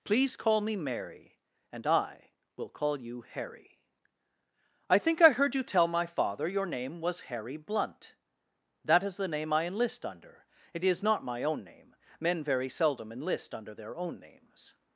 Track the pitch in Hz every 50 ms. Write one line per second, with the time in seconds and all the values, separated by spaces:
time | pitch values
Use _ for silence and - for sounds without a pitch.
0 | _ - 208 254 269 254 - - - 226 220 214 208 214 214 196 156 135 123 107
1 | 98 87 82 76 - - _ _ _ _ _ _ _ _ - 120 117 151 165 156
2 | 104 78 73 - - _ _ _ _ _ _ - 120 107 - - 151 147 147 139
3 | 123 117 120 123 113 - - 139 117 - - - - - _ _ _ _ _ _
4 | _ _ _ _ _ _ _ _ _ _ _ _ _ _ _ _ _ _ 180 202
5 | - 320 330 - 349 311 240 240 277 277 233 269 254 - - 185 170 170 170 170
6 | 170 170 - 147 117 101 101 120 147 180 196 196 196 180 147 123 127 135 165 170
7 | 160 175 175 - - - 131 113 107 120 143 156 156 - 214 214 156 101 82 _
8 | - - _ _ _ _ _ _ _ _ _ _ _ _ _ _ _ - 160 175
9 | 190 202 185 - 196 180 156 151 156 156 156 156 165 175 190 214 240 226 - -
10 | - 101 95 85 82 78 - - _ _ _ _ - _ - 170 175 185 180 175
11 | 196 214 220 175 127 127 120 120 131 151 156 127 98 87 - - 82 - _ _
12 | _ _ - _ 156 170 180 165 147 151 135 127 131 131 - - 170 151 139 120
13 | 110 107 113 123 147 180 170 123 - - - 131 107 107 107 107 107 107 123 156
14 | 180 175 131 98 - 78 - - _ _ _ - - - _ _ _ _ _